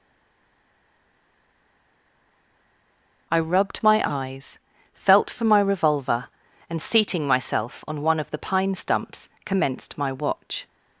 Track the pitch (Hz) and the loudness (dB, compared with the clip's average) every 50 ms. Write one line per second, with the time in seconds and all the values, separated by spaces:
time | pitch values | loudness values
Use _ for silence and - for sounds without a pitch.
0 | _ _ _ _ _ _ _ _ _ _ _ _ _ _ _ _ _ _ _ _ | _ _ _ _ _ _ _ _ _ _ _ _ _ _ _ _ _ _ _ _
1 | _ _ _ _ _ _ _ _ _ _ _ _ _ _ _ _ _ _ _ _ | _ _ _ _ _ _ _ _ _ _ _ _ _ _ _ _ _ _ _ _
2 | _ _ _ _ _ _ _ _ _ _ _ _ _ _ _ _ _ _ _ _ | _ _ _ _ _ _ _ _ _ _ _ _ _ _ _ _ _ _ _ _
3 | _ _ _ _ _ _ 165 165 160 160 175 190 202 196 - - - 214 214 214 | _ _ _ _ _ _ -2 -2 0 2 2 2 2 0 -4 2 2 4 4 4
4 | - - 147 139 131 131 135 135 - - - - _ _ _ _ _ _ _ _ | 0 -2 -2 -4 -6 -6 -8 -10 -10 -12 -12 -14 _ _ _ _ _ _ _ _
5 | - - 190 208 - - - - 233 220 214 202 202 196 196 170 - 151 151 143 | 4 6 6 6 6 0 -4 -2 2 4 4 4 4 2 0 2 2 2 2 0
6 | 131 135 120 120 127 - _ _ _ _ _ _ _ _ 165 160 - - - 220 | 0 -2 -2 -2 -2 -10 _ _ _ _ _ _ _ _ -6 -4 -4 0 0 2
7 | 214 - - 170 147 143 131 127 - - - 113 107 123 - - - - 156 147 | 2 2 -2 -2 2 2 0 0 0 -2 -2 -2 -2 -4 -10 -14 -10 -8 -8 -2
8 | 147 160 160 160 151 - - - - - 190 190 190 196 190 - - - 123 107 | 0 0 0 0 -2 -6 -8 -10 -6 -2 0 0 0 0 -2 -4 -2 0 0 0
9 | - - - - - _ _ _ _ - 196 190 160 135 127 120 - - - - | 0 -4 -8 -8 -8 _ _ _ _ -2 0 0 0 0 -2 -4 -8 -10 -6 -4
10 | 143 135 135 131 147 139 - _ _ _ - - - _ _ _ _ _ _ _ | -4 -4 -2 -2 -2 -2 -2 _ _ _ -10 -10 -10 _ _ _ _ _ _ _